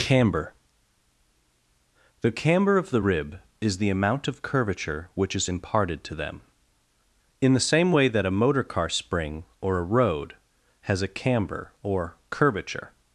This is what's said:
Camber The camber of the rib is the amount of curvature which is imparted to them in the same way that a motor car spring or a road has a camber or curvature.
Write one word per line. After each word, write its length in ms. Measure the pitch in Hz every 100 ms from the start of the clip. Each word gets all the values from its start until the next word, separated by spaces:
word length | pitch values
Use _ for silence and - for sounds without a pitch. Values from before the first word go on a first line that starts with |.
Camber 540 | - 131 113 82 73 _ _ _ _ _ _ _ _ _ _ _ _ _ _ _ _ _
The 100 | 120
camber 460 | 110 151 175 196 196
of 120 | -
the 140 | 117
rib 400 | 98 85 73 90 _ _
is 180 | 107 92
the 100 | 104
amount 380 | 95 101 135 -
of 160 | 123
curvature 680 | - 135 104 87 - 76 87 -
which 200 | 98 98
is 140 | 92
imparted 560 | 90 - 110 92 80
to 100 | -
them 280 | 78 73 - _ _ _ _ _ _ _ _ _ _
in 140 | 131
the 80 | 131
same 320 | - 156 180
way 160 | 160 131
that 160 | 110 92
a 40 |
motor 320 | 95 123 139
car 280 | - - 82
spring 560 | - - 87 76 78 - _
or 160 | 95 92
a 60 |
road 520 | 87 117 113 76 71 - _ _ _ _
has 200 | - 95
a 60 | 95
camber 640 | - 131 123 87 - 90 _
or 360 | 104 95 82 - _
curvature. 600 | - 147 95 - - - _ _